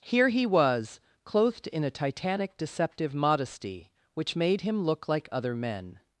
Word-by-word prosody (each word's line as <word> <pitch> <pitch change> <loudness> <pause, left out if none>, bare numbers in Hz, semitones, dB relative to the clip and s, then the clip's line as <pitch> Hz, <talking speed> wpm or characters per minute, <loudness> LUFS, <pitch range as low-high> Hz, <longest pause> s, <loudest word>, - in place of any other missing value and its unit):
Here 250 +2 +5
he 250 0 +2
was, 130 - +3 0.2
clothed 225 +2 +2
in 160 -1 -3
a 140 - -1
titanic 185 +9 -3
deceptive 160 -1 -3
modesty 130 - -1 0.2
which 160 +1 -3
made 175 +4 +2
him 210 +1 -1
look 155 -1 -1
like 155 -2 -1
other 125 -1 -3
men. 100 -6 -7
155 Hz, 155 wpm, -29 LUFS, 125-190 Hz, 0.2 s, Here